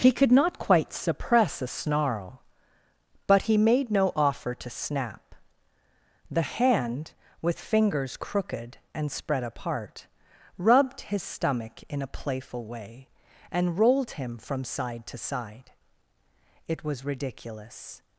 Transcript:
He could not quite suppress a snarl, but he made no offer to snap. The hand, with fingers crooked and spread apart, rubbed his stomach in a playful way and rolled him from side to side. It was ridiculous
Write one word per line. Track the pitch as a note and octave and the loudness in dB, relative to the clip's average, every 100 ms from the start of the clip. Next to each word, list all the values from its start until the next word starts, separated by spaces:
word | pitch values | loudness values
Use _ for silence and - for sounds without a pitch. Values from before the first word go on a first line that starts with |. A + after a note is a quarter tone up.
He | B3+ | 6
could | B3 C4+ | 6 6
not | B3 E4+ - | 6 4 -2
quite | - F3 C#3+ | 4 4 4
suppress | - - D#3 - A#3+ F#3 - | -4 -2 -4 2 4 4 0
a | B2+ | -6
snarl, | - D3 D3 C#3+ A2 F#2 C3 _ _ _ _ _ _ _ _ - | -4 0 0 0 -2 -6 -16 _ _ _ _ _ _ _ _ 4
but | G3 | 4
he | - | 6
made | G#3+ A3 B3+ A#3+ | 4 6 4 2
no | G3+ F#3+ | 2 2
offer | - C#3+ C3+ B2 | 4 2 2 -8
to | B2 B2 | -8 -8
snap. | - - C#3+ A#2 - _ - - _ _ _ _ _ _ _ - | -6 -2 -2 -4 -10 _ -20 -20 _ _ _ _ _ _ _ -4
The | C#3+ D3+ - | -2 -2 0
hand, | B3+ G3 A#2+ B2 D#3 _ _ _ | 2 4 0 -4 -8 _ _ _
with | E3 E3 | -2 -2
fingers | - G#3+ G#3+ D3+ C3+ - | 0 2 2 0 -4 -8
crooked | - G3+ - A#2 A#2 - _ | -4 -4 -2 -8 -8 -16 _
and | - D3 | -4 -4
spread | - - C#3 | -4 -2 -2
apart, | A#2+ - F3 C3+ G#2+ - - _ _ _ - - | -2 -6 -4 -4 -6 -14 -20 _ _ _ -20 -2
rubbed | F#3 B3+ C4+ - | 4 6 4 -4
his | - G3+ | -6 -4
stomach | - - D#3 B2 A2+ - - | -4 -2 -2 -2 -4 -14 -8
in | C#3+ | -6
a | C3+ | -6
playful | - - C3 - B2 | -6 -4 -4 -6 -10
way | A2 A#2 G2+ A#2+ C3 _ _ _ - | -8 -10 -12 -16 -20 _ _ _ -6
and | F3 F3+ E3+ | -2 0 4
rolled | A3+ C4+ B3+ | 4 4 0
him | - B2 A#2+ | -4 -6 -6
from | - C3+ | -6 -4
side | B2+ - B2 A#2+ - | -4 -4 -4 -6 -10
to | A#2+ | -8
side. | - C3 A2 A2 - _ _ _ _ _ _ _ _ _ - | -4 -4 -6 -14 -20 _ _ _ _ _ _ _ _ _ -8
It | D#3+ | -4
was | D3+ C3 | -4 -4
ridiculous | C3+ C#3 C3+ - A#2 G#2+ G#2+ - - - _ | -4 -4 -4 -6 -12 -10 -12 -12 -12 -12 _